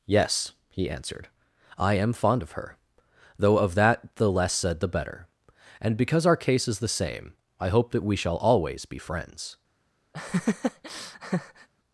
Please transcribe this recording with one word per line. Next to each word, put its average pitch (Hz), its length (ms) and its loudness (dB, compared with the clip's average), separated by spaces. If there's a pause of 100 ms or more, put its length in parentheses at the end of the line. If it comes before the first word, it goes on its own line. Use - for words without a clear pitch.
"Yes," - 480 0 (180)
he 95 180 -4
answered, - 400 -10 (480)
"I 95 160 2
am 104 200 2
fond 113 280 2
of 80 120 -12
her, - 240 -12 (600)
though 101 220 4
of 95 160 0
that 107 400 2
the 107 160 2
less 90 220 2
said 85 260 -2
the 98 80 0
better, - 400 -6 (520)
and 110 160 0
because 151 300 0
our 170 120 6
case 127 300 0
is 113 120 -2
the 113 80 -2
same 64 480 -4 (240)
I - 100 -2
hope 117 220 2
that 120 100 0
we 101 140 0
shall 87 220 -2
always 82 480 2
be - 120 -14
friends." - 640 -12 (2250)